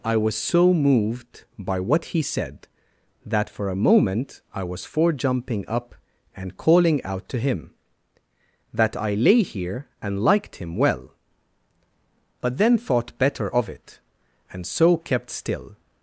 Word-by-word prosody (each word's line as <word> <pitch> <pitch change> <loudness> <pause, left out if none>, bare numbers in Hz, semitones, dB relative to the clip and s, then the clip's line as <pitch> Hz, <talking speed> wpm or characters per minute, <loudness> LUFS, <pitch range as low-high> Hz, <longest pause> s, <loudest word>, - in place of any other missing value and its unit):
I 115 0 +1
was 110 0 +1
so 175 +11 +4
moved 125 -6 +1 0.2
by 95 -1 -3
what 145 - +1
he 165 -2 -1
said, - - -5 0.6
that 105 -1 -1
for 100 -1 -4
a 95 +2 -3
moment 110 +7 +3
I 95 - -5
was 90 +1 -6
for 165 +2 +1
jumping 125 -5 -2
up 120 +1 -4 0.4
and 95 -1 -9
calling 165 -3 +4
out 95 0 -7
to 125 - -3
him 125 - -2 1.0
that 110 -1 +1
I 105 -1 -2
lay 205 - +5
here 100 - -6
and 100 0 -3
liked 205 - +2
him 85 -2 -8
well, 65 0 +1 1.3
but 125 +1 -3
then 230 +3 +5
thought 125 - -2
better 135 -1 0
of 120 -3 +2
it, - - -15 0.5
and 90 -1 -9
so 170 - +4
kept 135 -6 -3
still. - - -6
120 Hz, 150 wpm, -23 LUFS, 100-145 Hz, 1.3 s, lay